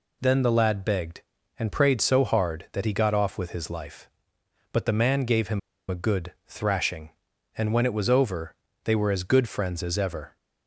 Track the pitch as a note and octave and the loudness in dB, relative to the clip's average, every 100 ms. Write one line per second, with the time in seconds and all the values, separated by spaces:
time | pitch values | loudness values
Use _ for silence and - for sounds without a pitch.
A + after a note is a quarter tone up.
0 | _ _ B2+ C3+ B2+ A#2 A2 G2+ G2 G2 | _ _ 2 4 4 4 4 2 0 -2
1 | E2 - _ _ _ - A2+ - C#3 B2 | -2 -10 _ _ _ -6 -4 2 2 2
2 | - C3 B2 A2 F2 E2 - G2+ G#2+ G#2 | 2 2 2 2 0 -4 -8 -4 -2 0
3 | G#2+ G#2 G2+ - F2+ F2 D#2+ E2+ D2 - | 2 2 0 -4 -6 -8 -8 -8 -10 -16
4 | - _ _ _ _ _ _ A#2 A2+ G#2+ | -20 _ _ _ _ _ _ -4 0 0
5 | A#2+ C#3 A#2+ A2+ G#2+ G#2+ _ _ - F2+ | 2 0 2 0 0 -4 _ _ -8 -2
6 | A2 G2 E2 _ _ - G#2 F#2+ - E2 | 0 0 -4 _ _ -4 -2 0 -2 -6
7 | D#2 _ _ _ _ - G#2+ A#2 B2 G#2+ | -14 _ _ _ _ -4 0 2 0 0
8 | G2+ B2+ A#2+ F2 E2 _ _ _ - A2 | 2 2 2 -2 -8 _ _ _ -2 0
9 | G#2 F#2+ F2+ C3 B2 - F#2 F2 F2 F2 | 2 -2 2 2 2 -4 -4 -2 -4 -2
10 | F#2+ E2 D2 _ _ _ | -2 -4 -12 _ _ _